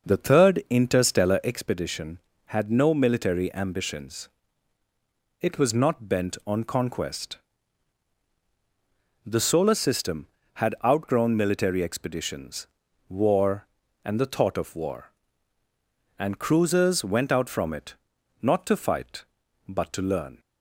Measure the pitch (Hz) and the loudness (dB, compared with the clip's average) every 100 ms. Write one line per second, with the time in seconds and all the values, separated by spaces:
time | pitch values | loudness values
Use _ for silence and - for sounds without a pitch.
0 | - 98 - 143 196 175 - 123 123 127 | 0 -2 6 8 8 4 0 2 4 4
1 | 123 - 92 95 120 120 - 90 85 - | 4 4 4 2 0 -6 -6 -4 -4 -6
2 | 80 87 _ _ _ 107 104 117 151 156 | -10 -14 _ _ _ -6 0 2 2 4
3 | 127 120 101 87 90 92 98 90 - 76 | 2 2 0 0 -2 -4 -6 -6 -8 -10
4 | 69 - - _ _ _ _ _ _ _ | -12 -16 -18 _ _ _ _ _ _ _
5 | _ _ _ _ 175 - 127 113 143 165 | _ _ _ _ -6 0 0 4 2 0
6 | 104 95 90 - - 107 113 131 123 110 | -2 -2 -2 -8 -6 -4 -2 -2 -2 -4
7 | 73 - - - _ _ _ _ _ _ | -6 -8 -14 -16 _ _ _ _ _ _
8 | _ _ _ _ _ _ _ _ _ _ | _ _ _ _ _ _ _ _ _ _
9 | _ _ - 113 - 160 202 220 - 120 | _ _ -4 -2 2 4 4 2 0 -2
10 | - 80 69 _ _ - 110 - 117 151 | -4 -8 -10 _ _ -4 -4 0 2 2
11 | - 123 117 110 101 101 98 92 85 - | 2 0 2 2 0 0 0 0 -4 -6
12 | 85 80 - 71 64 - - _ _ _ | -8 -8 -8 -10 -12 -14 -16 _ _ _
13 | _ 95 107 98 98 101 _ _ _ _ | _ 0 2 4 2 -2 _ _ _ _
14 | 107 107 131 - 110 90 80 82 78 60 | -6 -4 -4 0 0 0 -8 -8 -8 -8
15 | - _ _ _ _ _ _ _ _ _ | -16 _ _ _ _ _ _ _ _ _
16 | _ - 101 98 - 160 175 180 180 180 | _ -8 -6 -6 0 2 4 2 2 0
17 | 98 107 139 127 123 - 82 76 - - | -2 -2 2 0 0 -4 -4 -6 -10 -20
18 | _ _ _ _ 117 175 - 208 - 73 | _ _ _ _ 0 0 0 -2 0 -4
19 | 64 - _ _ _ _ - 98 82 - | -6 -18 _ _ _ _ -8 -4 -4 -4
20 | 95 92 69 60 _ _ | -2 -2 -4 -16 _ _